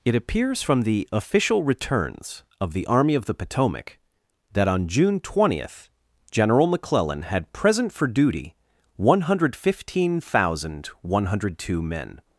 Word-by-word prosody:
It 120 Hz, -1 st, +2 dB
appears 245 Hz, -, -1 dB
from 135 Hz, -6 st, +2 dB
the 110 Hz, -2 st, 0 dB
official 200 Hz, -, +2 dB
returns 135 Hz, -5 st, -3 dB, 0.2 s
of 95 Hz, -5 st, -4 dB
the 90 Hz, +2 st, -4 dB
Army 135 Hz, +6 st, +4 dB
of 135 Hz, -8 st, -1 dB
the -, -, -3 dB
Potomac -, -, -3 dB, 0.6 s
that 100 Hz, 0 st, +2 dB
on 95 Hz, -2 st, 0 dB
June 185 Hz, -, +3 dB
twentieth 210 Hz, +3 st, -1 dB, 0.4 s
General 120 Hz, +9 st, +4 dB
McClellan 80 Hz, -, -1 dB
had 85 Hz, -3 st, -4 dB
present 220 Hz, +1 st, +2 dB
for 155 Hz, -, -1 dB
duty 140 Hz, +5 st, 0 dB, 0.4 s
one 140 Hz, -, +5 dB
hundred 170 Hz, -6 st, +1 dB
fifteen 180 Hz, -3 st, -1 dB
thousand 80 Hz, -, -1 dB, 0.2 s
one 100 Hz, +3 st, 0 dB
hundred 100 Hz, -3 st, -3 dB
two 90 Hz, -4 st, -4 dB
men. 80 Hz, 0 st, -8 dB
120 Hz, 145 wpm, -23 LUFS, -, 0.6 s, one